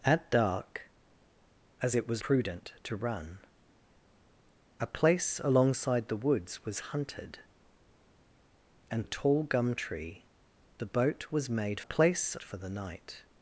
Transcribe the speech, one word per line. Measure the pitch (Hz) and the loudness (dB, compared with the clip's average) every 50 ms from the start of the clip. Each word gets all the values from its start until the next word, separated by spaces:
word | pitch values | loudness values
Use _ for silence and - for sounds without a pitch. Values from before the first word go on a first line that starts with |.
| - | 4
At | 135 151 170 - - | 4 2 2 2 2
dark, | - 120 113 95 92 95 - _ _ - - - _ _ _ _ _ _ _ _ _ _ _ _ _ _ _ _ _ _ - | 4 4 4 4 2 -2 -6 _ _ -18 -18 -18 _ _ _ _ _ _ _ _ _ _ _ _ _ _ _ _ _ _ -2
as | 123 117 | 2 2
it | 120 - | 2 2
was | - 117 107 | 2 -2 -2
prudent | - - 139 131 113 95 87 87 - - - - _ | 2 2 2 2 2 0 -6 -8 -12 -16 -20 -14 _
to | - 113 | -8 -6
run, | 92 110 120 113 87 78 82 87 98 - _ _ _ _ _ _ _ _ _ _ _ _ _ _ _ _ _ _ _ _ _ _ _ _ _ _ _ | -4 -2 -4 -4 -4 -6 -10 -12 -14 -18 _ _ _ _ _ _ _ _ _ _ _ _ _ _ _ _ _ _ _ _ _ _ _ _ _ _ _
a | 117 | -8
place | - - - - 160 175 180 - - - - - | -6 -2 2 4 4 4 4 0 -4 -6 -2 0
alongside | 143 131 127 131 135 127 - - 135 123 120 113 - | 4 6 6 6 6 2 0 0 0 0 0 0 -2
the | 117 104 117 | -4 -2 2
woods | 143 143 104 90 - - - _ | 2 2 2 0 -6 -14 -10 _
was | 110 101 - - - | -8 -8 -8 -10 -6
hunted | - 147 143 - - - - 80 - - - _ _ _ _ - _ _ _ _ _ _ _ _ _ _ _ _ _ _ _ _ _ _ _ _ _ _ _ _ | -4 -4 -4 -4 -8 -14 -14 -14 -16 -20 -20 _ _ _ _ -20 _ _ _ _ _ _ _ _ _ _ _ _ _ _ _ _ _ _ _ _ _ _ _ _
and | 113 113 | -4 -4
a | 107 | -4
tall | - - - - 139 143 151 | -4 -8 0 2 4 4 4
gum | 156 147 - 123 120 123 120 | 2 0 0 0 2 0 0
tree | - - - 95 78 80 82 90 - - _ _ _ _ _ _ _ _ _ _ | -2 -4 -6 -6 -6 -6 -8 -12 -14 -20 _ _ _ _ _ _ _ _ _ _
the | - 113 | -10 -10
boat | 98 - 123 123 147 - - - - | -2 2 2 2 2 0 -2 -8 -4
was | 151 151 135 123 | -2 -2 -2 0
made | 117 110 104 104 104 - | -2 -2 0 -2 -4 -6
place | - - - - 156 175 180 - - - - - | -8 -4 2 4 4 4 4 0 -4 -6 -8 -10
for | - - - | -10 -12 -12
the | 90 95 92 | -8 -8 -6
night. | 95 101 98 90 82 - _ - - - - _ _ _ | -6 -6 -6 -8 -10 -10 _ -16 -16 -16 -18 _ _ _